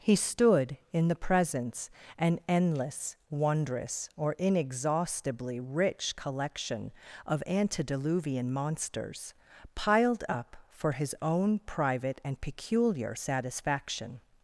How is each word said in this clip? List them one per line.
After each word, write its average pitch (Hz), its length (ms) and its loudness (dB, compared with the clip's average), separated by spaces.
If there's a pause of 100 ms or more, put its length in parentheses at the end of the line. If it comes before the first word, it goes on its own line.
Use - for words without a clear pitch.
He 214 120 8
stood 156 600 4 (140)
in 165 180 2
the 170 60 2
presence 151 760 0 (260)
an 170 220 2 (100)
endless, 165 680 0 (120)
wondrous, 147 880 0
or 151 160 0
inexhaustibly 139 1300 -2
rich 143 580 -2
collection 131 760 -6 (340)
of 151 180 -2
antediluvian 151 1080 0
monsters, 139 800 -6 (420)
piled 226 540 4
up 123 260 -4 (140)
for - 240 -2
his 135 280 -4
own 185 380 2
private 131 640 -2
and 139 160 -4
peculiar 156 760 0
satisfaction. 131 1040 -4 (240)